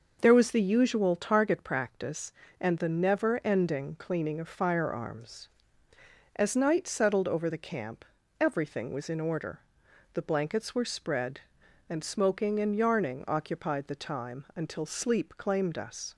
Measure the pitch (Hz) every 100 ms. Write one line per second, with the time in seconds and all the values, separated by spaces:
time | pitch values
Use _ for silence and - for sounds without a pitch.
0 | _ _ 233 247 233 233 190 226 254 226
1 | 185 175 - 214 214 160 - 131 123 _
2 | 123 156 - _ - _ 180 170 170 165
3 | 185 196 220 240 - 196 175 139 143 160
4 | - 180 156 156 165 - 180 170 156 117
5 | 113 110 117 - - _ _ _ _ -
6 | - - _ - 208 254 269 339 - -
7 | 214 196 185 170 165 156 - 147 107 117
8 | - _ _ _ 311 - 151 120 117 135
9 | 147 160 160 160 95 - _ _ _ -
10 | _ - 160 151 151 220 - 247 233 -
11 | - 139 123 139 _ _ - _ _ 165
12 | - - 190 190 208 208 208 208 226 226
13 | 147 127 - 156 - 160 165 143 143 151
14 | - 139 120 127 - - 160 - 156 -
15 | 247 226 - - - 196 185 156 104 -
16 | -